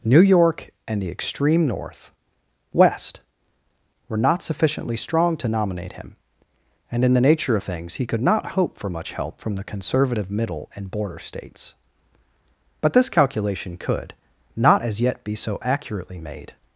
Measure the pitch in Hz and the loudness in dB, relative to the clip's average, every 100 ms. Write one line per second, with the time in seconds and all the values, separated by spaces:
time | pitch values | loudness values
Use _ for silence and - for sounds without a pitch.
0 | 113 139 196 185 170 165 - _ - 107 | 6 6 8 6 4 2 -14 _ -4 -2
1 | 92 90 - - 143 165 151 85 76 - | -2 -4 -6 0 2 2 2 -2 -6 -14
2 | - _ _ _ _ _ _ 151 180 - | -20 _ _ _ _ _ _ 4 4 4
3 | - - _ _ _ _ _ _ _ _ | -8 -10 _ _ _ _ _ _ _ _
4 | _ 107 127 175 - 160 156 - - 117 | _ 2 2 2 -2 0 0 0 -6 -6
5 | - 160 175 165 113 110 101 90 92 - | -2 2 2 0 -2 0 -2 -4 -8 -12
6 | - - _ _ _ _ _ _ _ 120 | -14 -18 _ _ _ _ _ _ _ 0
7 | 127 127 131 156 - 110 - 85 85 - | 4 6 6 4 2 0 0 -6 -6 -6
8 | 120 110 143 214 - - 180 - 101 85 | -4 0 0 0 -2 -2 -2 -4 -6 -6
9 | - - 73 - 110 98 - 98 - 135 | -6 -6 -8 -6 -6 -6 -6 -8 -2 0
10 | 135 113 95 101 110 78 - - 95 107 | 0 0 -4 -4 -4 -6 -10 -10 -8 -6
11 | 101 82 - - - - - _ _ _ | -6 -8 -10 -12 -12 -12 -14 _ _ _
12 | _ _ _ _ _ _ _ _ 151 247 | _ _ _ _ _ _ _ _ 4 4
13 | 254 - 139 - 104 95 92 87 - 85 | 4 4 2 2 -2 -4 -8 -8 -4 -4
14 | - - _ _ _ - 127 196 120 104 | -6 -18 _ _ _ 2 4 4 0 0
15 | 120 - 107 107 - 101 123 143 - 104 | -2 -2 -8 -6 -4 -4 -2 -4 -4 -8
16 | - 90 78 73 73 _ _ | -8 -10 -10 -12 -14 _ _